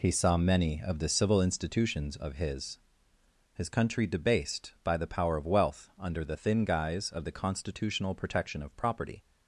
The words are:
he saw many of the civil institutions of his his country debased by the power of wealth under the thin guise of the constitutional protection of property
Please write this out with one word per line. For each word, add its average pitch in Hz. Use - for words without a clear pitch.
he 95
saw 87
many 85
of 85
the 76
civil 101
institutions 90
of 69
his 69
his 90
country 113
debased 87
by 85
the 82
power 85
of 71
wealth 87
under 82
the 78
thin 107
guise 85
of 80
the -
constitutional 98
protection 85
of 71
property -